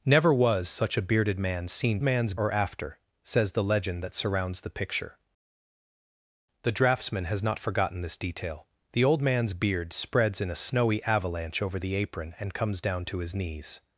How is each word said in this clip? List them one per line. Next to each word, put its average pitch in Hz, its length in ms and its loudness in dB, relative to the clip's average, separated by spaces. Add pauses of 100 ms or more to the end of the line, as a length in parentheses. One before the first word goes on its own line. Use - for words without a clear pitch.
'Never 151 300 6
was 113 340 4
such - 300 0
a 113 40 2
bearded 104 360 2
man 92 300 -2
seen 107 360 2
man's 120 320 0
or 107 160 0
after,' 95 480 -2 (240)
says 110 300 2
the 107 120 0
legend 98 380 0
that 90 120 -8
surrounds 95 480 -2
the 104 80 -8
picture. - 480 -6 (1500)
The 120 80 2
draftsman 123 540 0
has 101 180 -2
not 107 160 -2
forgotten 95 420 -2
this 85 140 -4
detail: 85 500 -6 (280)
the 120 100 4
old 139 180 4
man's 123 320 0
beard 90 380 0
spreads - 480 0
in 95 100 -2
a 85 80 -2
snowy 117 460 2
avalanche 87 580 -2
over 95 160 -4
the 95 160 -2
apron 87 460 -4
and 101 120 -6
comes 104 280 -2
down 90 240 -2
to 90 160 -4
his 87 160 -4
knees. 80 460 -6 (160)